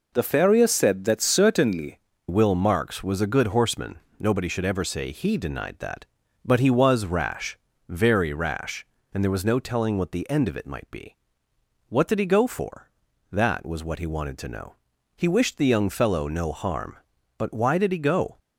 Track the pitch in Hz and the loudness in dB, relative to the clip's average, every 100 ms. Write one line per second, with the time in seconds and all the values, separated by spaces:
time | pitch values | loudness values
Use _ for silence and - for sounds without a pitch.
0 | _ 123 - 139 190 226 233 - 110 95 | _ -2 2 2 4 6 4 4 2 2
1 | 98 110 - - 208 220 127 87 73 - | 0 0 2 4 4 4 0 0 -6 -14
2 | _ _ - 92 107 90 101 90 - - | _ _ -2 2 4 4 2 2 -2 -8
3 | 92 95 104 135 107 113 117 - 58 - | -4 -2 2 2 2 2 0 -2 -8 -12
4 | _ _ 104 98 90 - 90 90 87 78 | _ _ 0 0 -2 -2 -2 -2 -4 -4
5 | 67 - 196 208 80 65 50 50 50 50 | -8 -4 -2 -2 -4 -6 -8 -10 -10 -10
6 | - _ _ _ - 123 135 123 135 123 | -18 _ _ _ 0 2 4 4 4 4
7 | 98 87 58 50 - - _ _ - 87 | 0 -2 -2 -6 -10 -12 _ _ -12 0
8 | 117 107 80 73 80 62 - - - _ | 4 4 2 -2 -4 -4 -8 -12 -16 _
9 | _ 98 98 95 104 127 - 120 110 101 | _ -2 0 0 0 0 -2 -2 0 0
10 | 90 87 - 151 110 64 - 64 - - | -2 -4 -2 0 0 -2 -10 -12 -12 -16
11 | - _ _ _ _ _ _ _ _ 117 | -16 _ _ _ _ _ _ _ _ 0
12 | 165 202 190 196 247 - 64 - _ _ | 2 0 2 2 2 -4 -8 -10 _ _
13 | _ _ _ 92 113 - - 80 80 78 | _ _ _ 0 0 0 -6 -8 -6 -6
14 | 82 78 71 67 67 55 - _ _ _ | -4 -4 -6 -8 -10 -12 -14 _ _ _
15 | _ _ 175 196 254 - 139 110 101 - | _ _ 0 2 0 0 2 4 2 0
16 | 117 85 73 80 82 - 98 69 - - | 0 0 -2 -4 -4 -4 -4 -4 -8 -16
17 | _ _ _ _ 113 110 120 175 202 180 | _ _ _ _ -8 -2 0 0 -2 0
18 | 143 175 - - _ | 0 0 -2 -8 _